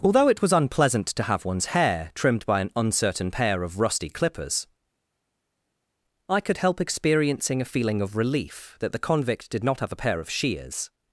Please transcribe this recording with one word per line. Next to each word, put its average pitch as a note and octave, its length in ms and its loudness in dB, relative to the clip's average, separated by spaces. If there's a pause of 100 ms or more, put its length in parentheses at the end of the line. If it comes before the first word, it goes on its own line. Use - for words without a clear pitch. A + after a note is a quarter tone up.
Although B3+ 260 6
it A3+ 120 2
was F#3+ 100 2
unpleasant C#3 560 2
to - 160 -4
have G#2 220 -2
one's F#2 220 -2
hair F#2 480 0
trimmed A#2+ 320 0
by G2+ 120 2
an G2 160 -2
uncertain G#2+ 540 0
pair G2+ 320 0
of F2 180 -6
rusty G2+ 300 0
clippers, - 560 -4 (1600)
I F#3+ 120 0
could F#3+ 180 -2
help F#3 220 2
experiencing D3+ 840 2
a A#2+ 40 -2
feeling G#2+ 360 0
of G2 140 -2
relief A#2 640 -2
that G#2 120 -2
the - 60 -4
convict C#3 520 0
did A2 140 -2
not C3 160 0
have G2+ 120 -4
a - 40 -6
pair F#2+ 240 0
of D#2+ 100 -10
shears. C#2+ 600 -4 (220)